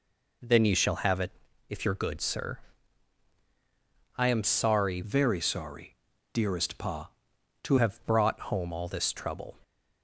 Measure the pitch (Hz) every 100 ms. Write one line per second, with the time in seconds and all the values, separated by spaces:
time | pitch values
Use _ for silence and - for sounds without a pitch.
0 | _ _ _ _ 120 117 110 92 - 85
1 | 98 92 90 - _ _ _ 107 101 98
2 | 82 76 - - - - - _ _ _
3 | _ _ _ _ _ _ _ _ _ _
4 | _ - 127 117 104 - 113 107 98 90
5 | 104 135 139 92 - 92 76 78 85 _
6 | _ _ _ 117 104 90 - - 104 78
7 | 82 _ _ _ _ _ - 135 113 -
8 | - 113 107 - - 101 87 85 87 87
9 | - - - 78 - - _ _ _ _